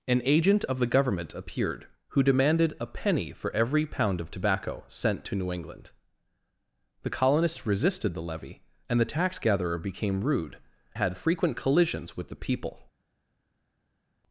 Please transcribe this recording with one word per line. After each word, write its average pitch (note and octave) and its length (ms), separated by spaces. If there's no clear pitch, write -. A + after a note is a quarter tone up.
An B2 180
agent E3 400
of C3 140
the B2 80
government A#2+ 460
appeared, E2+ 540
who C#3 140
demanded D3 560
a - 80
penny A2+ 440
for - 240
every B2+ 300
pound G#2 340
of E2 120
tobacco F#2 560
sent - 380
to G#2 100
New F#2 160
England. D#2+ 400
The A2+ 80
colonists D3 560
resisted G#2+ 480
the E2+ 80
levy E2 420
and A#2+ 120
the A2+ 60
tax F3 320
gatherer F2+ 400
became G2 440
rude A2 360
had F#2+ 220
frequent D#3+ 400
collisions C#3 600
with - 120
the - 80
people. - 460